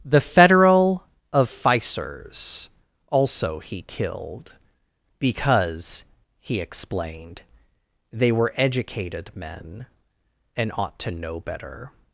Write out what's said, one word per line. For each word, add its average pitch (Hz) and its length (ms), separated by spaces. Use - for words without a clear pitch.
The 139 180
Federal 185 800
of 139 160
ficers - 1200
also 131 500
he 92 240
killed, 87 720
because, 104 840
he 107 220
explained, 82 800
they 120 220
were 113 240
educated 117 800
men 85 520
and 110 220
ought 98 220
to - 120
know 82 300
better. - 500